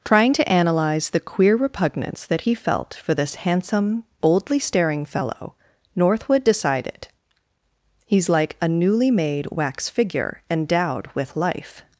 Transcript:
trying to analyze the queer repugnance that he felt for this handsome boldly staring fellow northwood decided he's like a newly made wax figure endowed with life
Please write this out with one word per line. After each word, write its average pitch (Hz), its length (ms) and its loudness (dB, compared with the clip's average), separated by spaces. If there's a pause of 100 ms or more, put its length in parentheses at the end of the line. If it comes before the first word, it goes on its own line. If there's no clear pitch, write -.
trying 226 320 4
to - 160 0
analyze 160 600 2
the 170 100 -2
queer 196 380 2
repugnance 190 680 -2
that 165 180 -2
he 233 120 0
felt - 400 -4 (100)
for 160 100 0
this 143 220 -2
handsome 208 680 -2 (180)
boldly 190 380 2
staring 156 460 -2
fellow - 500 -6 (400)
northwood 220 500 2
decided - 640 -2 (960)
he's 190 240 0
like 156 320 0
a 170 80 0
newly 196 420 2
made 147 400 0
wax 143 380 -4
figure - 640 -2
endowed 160 640 -2
with 131 240 -4
life - 460 -6 (160)